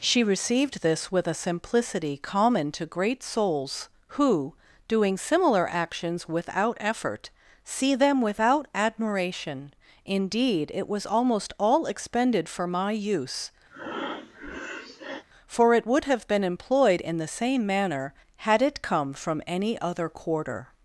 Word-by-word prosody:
She 245 -2 +6
received 240 +7 +1
this 160 +1 0
with 180 -2 +1
a 165 - -1
simplicity 175 - -2
common 200 - +2
to 165 +2 -7
great 210 - -2
souls, 155 - -2 0.2
who, 195 - +1 0.3
doing 210 -4 +3
similar 290 - +3
actions 170 0 -4
without 180 +7 -1
effort, 215 +2 -3 0.4
see 270 +1 +1
them 275 -1 +4
without 225 +7 +3
admiration; 190 -10 -2 0.3
indeed 195 - 0
it 190 0 -4
was 205 0 -3
almost 225 -1 +1
all 265 +11 +4
expended 240 - 0
for 180 - -4
my 180 +3 -1
use, 205 -11 -3 2.0
for 235 -1 +5
it 225 -1 +3
would 280 +8 +2
have 265 -6 0
been 205 -1 +2
employed 185 +2 +3
in 165 +1 -4
the 155 -1 -5
same 240 -2 0
manner 185 -9 -1 0.2
had 220 +2 +3
it 280 +1 +1
come 150 -6 -1
from 155 +1 -4
any 195 +7 -2
other 170 -1 -3
quarter. 155 -5 -5
200 Hz, 130 wpm, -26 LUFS, 170-235 Hz, 2.0 s, She